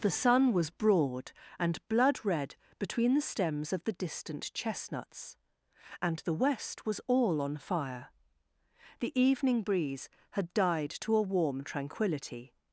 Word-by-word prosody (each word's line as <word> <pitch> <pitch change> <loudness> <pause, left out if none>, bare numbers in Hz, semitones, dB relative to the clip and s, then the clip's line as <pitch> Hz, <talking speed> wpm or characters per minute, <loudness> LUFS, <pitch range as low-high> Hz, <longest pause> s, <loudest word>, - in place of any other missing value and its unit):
The 205 -3 +3
sun 250 +5 +5
was 170 -6 +1
broad 160 - +2 0.3
and 170 -1 -1
blood 250 +5 +4
red 160 -9 -1 0.2
between 235 +5 +1
the 290 +2 +3
stems 155 -4 -1
of 180 - -3
the 220 - 0
distant 165 -5 -6
chestnuts, 220 -2 -6 0.6
and 170 -2 -1
the 165 - -2
west 255 - -1
was 215 - -1
all 235 - +3
on 140 +1 -2
fire; 135 -6 -4 0.9
the - - -1
evening 255 -3 +4
breeze 165 -10 -1 0.3
had 175 -2 -3
died 170 -7 +2
to 220 0 +2
a 215 - +4
warm 160 -9 0
tranquillity. 140 - -4
180 Hz, 140 wpm, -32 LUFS, 150-220 Hz, 0.9 s, sun